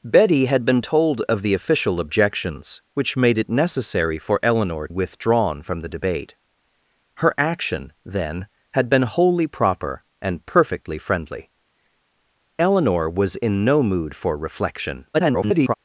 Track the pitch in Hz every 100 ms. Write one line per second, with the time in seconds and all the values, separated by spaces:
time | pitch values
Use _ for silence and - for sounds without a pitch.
0 | 120 165 208 147 127 135 120 127 - 156
1 | 160 120 - 107 104 95 - 156 - 85
2 | 78 107 104 - 92 71 - - _ -
3 | 131 131 123 110 107 120 175 - 117 95
4 | 82 80 - 104 120 113 95 80 76 87
5 | 92 - 113 117 95 73 76 85 78 78
6 | 95 82 - _ _ _ _ _ _ _
7 | _ - 160 - 151 170 - 80 69 _
8 | - 95 80 85 101 _ _ 131 123 131
9 | 123 170 180 175 156 - 104 90 71 67
10 | _ _ 98 87 - 180 156 - - 78
11 | - 92 78 62 - _ _ _ _ _
12 | _ _ _ _ _ - 175 196 135 87
13 | 80 87 98 - 113 101 110 151 117 92
14 | 78 - 90 76 78 - 95 - - 65
15 | - 156 175 120 104 175 127 113